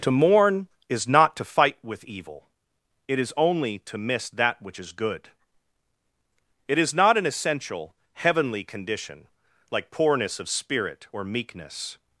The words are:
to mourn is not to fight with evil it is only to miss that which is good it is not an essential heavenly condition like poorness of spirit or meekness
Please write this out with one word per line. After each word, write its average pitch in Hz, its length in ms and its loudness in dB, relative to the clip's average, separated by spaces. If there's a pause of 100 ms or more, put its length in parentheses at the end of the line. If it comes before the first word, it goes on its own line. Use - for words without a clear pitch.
to - 80 0
mourn 190 580 6 (220)
is 117 180 -2
not 151 280 6
to - 100 -8
fight 143 380 2
with 110 220 -10
evil 85 440 -14 (580)
it 135 120 0
is 123 180 -4
only 156 420 0
to - 200 -12
miss 113 320 -4
that 120 280 0
which 98 200 -16
is 87 140 -14
good 101 360 -6 (1400)
it 143 120 2
is 156 120 0
not 196 260 4
an 190 100 -2
essential 131 680 -6 (200)
heavenly 143 500 0
condition 95 640 -10 (420)
like 107 220 -4
poorness 143 480 0
of 87 100 -10
spirit 101 600 -6
or 101 120 -8
meekness 98 760 -10 (200)